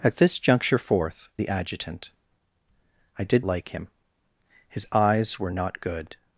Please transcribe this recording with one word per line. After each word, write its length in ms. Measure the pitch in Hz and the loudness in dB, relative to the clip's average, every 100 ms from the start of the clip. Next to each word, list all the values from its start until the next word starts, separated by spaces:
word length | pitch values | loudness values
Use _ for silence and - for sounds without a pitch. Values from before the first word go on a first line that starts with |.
At 120 | 120 | 2
this 240 | - 170 - | 4 2 4
juncture 400 | - 123 - 127 | 4 2 2 -2
forth 500 | - 98 80 - - - | 2 0 0 -8 -16 -8
the 120 | 92 | -4
adjutant. 640 | 95 90 92 - 85 - _ _ _ _ _ _ _ _ _ _ - | -4 -6 -8 -10 -12 -16 _ _ _ _ _ _ _ _ _ _ -10
I 80 | |
did 220 | 101 123 | 0 2
like 260 | 98 90 - | 2 -4 -6
him. 180 | 82 - _ _ _ _ _ _ _ _ | -12 -12 _ _ _ _ _ _ _ _
His 180 | - - | -6 0
eyes 480 | 110 104 107 110 - | 2 4 2 0 -2
were 100 | 92 | -4
not 320 | 92 92 - | -4 -6 -6
good. 360 | 90 82 80 - _ | -8 -8 -10 -18 _